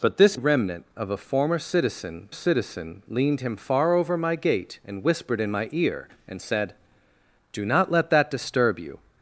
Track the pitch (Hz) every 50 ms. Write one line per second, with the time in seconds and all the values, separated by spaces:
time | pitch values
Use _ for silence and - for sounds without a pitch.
0 | - 113 - - 196 208 202 127 120 147 147 131 107 92 87 85 - _ _ -
1 | 110 95 101 95 - - - 135 143 156 170 160 - - - 175 143 110 - -
2 | - 87 82 82 104 - - - - 175 160 123 107 - - 92 82 82 87 98
3 | _ - 110 120 135 147 147 135 127 123 110 98 - - 131 131 151 170 175 175
4 | 170 147 180 165 165 165 170 156 - 170 123 95 87 - - - _ 101 101 98
5 | 101 156 165 - - - 120 104 110 104 104 101 113 - - 165 175 117 80 69
6 | 67 - - _ _ - 95 92 - - 117 107 104 92 - _ _ _ _ _
7 | _ _ _ _ _ _ _ _ _ _ - 110 101 104 127 170 190 - 170 170
8 | 156 - 165 151 143 - 143 123 - - - 131 123 117 92 - 85 71 67 -
9 | _ _ _ _